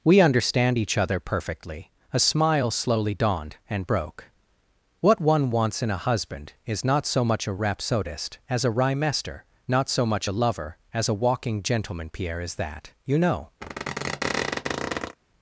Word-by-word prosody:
We 175 +5 +9
understand 125 - +5
each 105 -5 0
other - - +1
perfectly." - - -6 0.2
A - - +2
smile 155 -6 +4
slowly 110 -3 +1
dawned 90 -7 -1
and 100 -4 -4
broke. - - -3 0.7
"What 215 +4 +6
one 155 -4 +3
wants 115 -1 0
in 120 - -1
a 100 - -1
husband 90 - -3
is 110 0 -3
not 140 +2 +2
so 125 -2 +2
much 110 -2 0
a 105 - -2
rhapsodist 105 0 -3
as 125 0 0
a 125 - +3
rhymester, 135 +5 0 0.2
not 130 +1 +2
so 130 - +2
much 105 -2 -1
a 100 - -2
lover 95 -8 -2
as 115 +1 0
a 110 - +2
walking 120 -1 0
gentleman 90 -7 -3
Pierre 85 0 -6
is 85 - -7
that, - - -7
you 140 +3 +2
know." 175 0 +1
115 Hz, 155 wpm, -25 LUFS, 100-130 Hz, 0.7 s, We